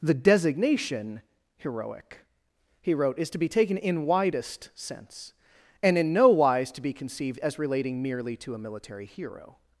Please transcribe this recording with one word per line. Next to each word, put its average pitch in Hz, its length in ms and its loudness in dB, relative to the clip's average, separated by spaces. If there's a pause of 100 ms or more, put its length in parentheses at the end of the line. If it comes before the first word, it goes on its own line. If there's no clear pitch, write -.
"The 160 120 2
designation 147 1080 2 (360)
'heroic,'" 110 600 -10 (640)
he 175 120 0
wrote, 139 260 0
"is 160 100 -2
to - 80 -10
be 160 100 0
taken 196 300 2
in 175 280 -2
widest 170 680 -2
sense, - 600 -16 (500)
and 180 140 6
in 160 160 2
no 247 160 8
wise 131 440 4
to - 80 -14
be 135 120 -4
conceived 131 460 -8
as 147 200 -4
relating 135 420 -2
merely 123 360 -4
to - 160 -10
a 113 60 -8
military 107 460 -12
hero. 104 520 -14 (240)